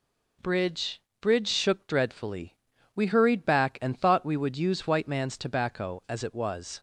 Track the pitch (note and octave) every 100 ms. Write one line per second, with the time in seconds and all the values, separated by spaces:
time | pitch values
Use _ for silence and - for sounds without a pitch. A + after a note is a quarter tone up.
0 | _ _ _ _ F3+ F3+ F3+ D#3+ - -
1 | _ _ G#3 A#3+ G#3 - - F#3+ - D3
2 | B2 - G#2+ F#2+ F2 _ _ _ _ -
3 | G#3 A3 A#3 A#3 - C#3+ C3+ - C3 B2
4 | F#3 F3+ D3+ D3+ C#3 C3 F3 F#3 - D#3
5 | D3 C#3 C3 - C3 C3 A#2+ - F#2+ F2+
6 | - A#2 A#2+ A#2 A2 F2+ F2 -